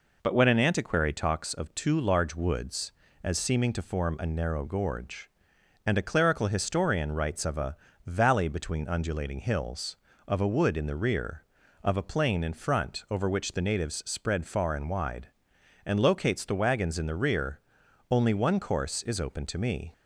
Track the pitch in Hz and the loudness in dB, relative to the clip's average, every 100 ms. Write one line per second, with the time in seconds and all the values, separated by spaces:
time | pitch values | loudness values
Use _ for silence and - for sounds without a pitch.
0 | _ _ - 107 127 117 139 175 - 87 | _ _ 2 6 6 6 4 2 0 2
1 | 76 73 85 78 - - 82 - 147 156 | 2 0 -2 -2 -4 -8 -8 -4 0 2
2 | 110 90 82 80 87 64 62 - - _ | 4 4 2 0 0 0 -4 -8 -10 _
3 | _ _ 98 87 - 127 120 110 - 92 | _ _ -2 -2 0 2 2 -2 -4 -2
4 | 85 78 85 80 82 78 71 95 95 60 | 0 -2 -2 -2 -2 -2 -4 -2 -2 -4
5 | 62 - - _ _ _ _ _ - 101 | -10 -14 -18 _ _ _ _ _ 0 0
6 | - 156 165 156 104 101 - 160 185 95 | 2 4 4 4 0 0 0 0 2 2
7 | 76 76 76 76 80 76 69 - - _ | 0 0 -2 -2 -4 -2 -4 -6 -18 _
8 | - 87 120 120 82 76 - 80 76 85 | -6 2 4 4 2 -2 -4 -4 0 -2
9 | 82 78 71 69 120 98 60 64 - - | 0 -2 -4 -6 -2 -2 -2 -8 -10 -12
10 | _ _ - 95 101 123 160 80 76 73 | _ _ -4 0 0 2 2 0 -4 -2
11 | 117 90 58 80 _ _ _ _ - 95 | 0 0 -4 -10 _ _ _ _ 0 0
12 | - 151 147 90 82 80 - 131 73 - | -2 0 2 2 0 -2 0 0 0 -8
13 | - 101 95 98 - - 92 107 78 - | -6 -2 2 0 -2 -2 0 0 -2 -6
14 | - - - 98 82 104 85 73 73 95 | -8 -6 -2 -2 -2 -2 0 -2 -2 -2
15 | 73 60 - _ _ _ _ _ - 101 | -4 -6 -14 _ _ _ _ _ -2 4
16 | 135 185 135 98 - 98 110 127 87 80 | 4 4 0 -2 -2 0 2 2 0 0
17 | 80 80 143 78 67 69 _ _ _ _ | -2 -2 0 0 -2 -8 _ _ _ _
18 | _ 123 117 101 127 196 - 80 69 - | _ 2 4 2 2 0 0 -2 -2 -4
19 | - 107 69 - 71 - 120 71 78 _ | -4 -4 -4 -4 -6 -4 -2 -4 -8 _